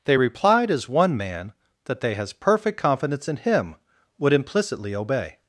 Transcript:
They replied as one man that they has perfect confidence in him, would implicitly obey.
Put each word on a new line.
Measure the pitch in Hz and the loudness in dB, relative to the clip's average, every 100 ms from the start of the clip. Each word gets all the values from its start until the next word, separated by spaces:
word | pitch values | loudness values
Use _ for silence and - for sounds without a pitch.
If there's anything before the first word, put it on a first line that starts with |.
They | - 135 | 2 2
replied | 123 - 202 233 240 | 2 2 2 4 2
as | 147 - | -2 0
one | 139 185 127 | 2 2 0
man | 98 87 95 _ _ _ | -4 -8 -10 _ _ _
that | - 139 | -10 -4
they | 120 | -2
has | 104 101 | -2 -6
perfect | - - 208 220 - | -2 2 2 0 -2
confidence | 151 135 147 143 - | 0 0 -2 -4 -6
in | 147 | -4
him, | 233 202 90 78 _ _ _ _ | 0 0 -2 -12 _ _ _ _
would | 143 | 2
implicitly | 143 139 202 202 110 104 | 2 2 -2 -2 -6 -6
obey. | 101 107 131 85 _ | -6 -2 -4 -4 _